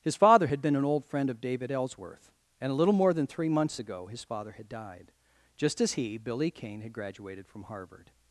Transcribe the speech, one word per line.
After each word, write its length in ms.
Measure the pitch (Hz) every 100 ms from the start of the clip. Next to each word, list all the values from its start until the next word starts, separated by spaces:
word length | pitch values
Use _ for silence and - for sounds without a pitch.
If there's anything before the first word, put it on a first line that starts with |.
His 140 | 160
father 320 | - 208 226 151
had 160 | 143
been 140 | 151 139
an 80 |
old 200 | 143 147
friend 240 | - 143 139
of 140 | 113
David 280 | 123 127 127
Ellsworth; 600 | 135 127 - 87 - - _ _ _
and 140 | 135
a 40 | 135
little 180 | 175
more 180 | 202 190
than 140 | 165 139
three 240 | - 160
months 320 | 156 156 -
ago 260 | 110 92 92
his 160 | 117
father 300 | - 110 107
had 160 | 104 107
died, 420 | 113 107 90 95 _ _ _ _ -
just 240 | 147 -
as 140 | 233
he, 260 | - 117 110
Billy 320 | 113 120 156
Kane, 320 | - 110 107
had 100 | 113
graduated 560 | 113 101 98 98 95 95
from 160 | 104
Harvard. 460 | 92 104 90 - 82 _ _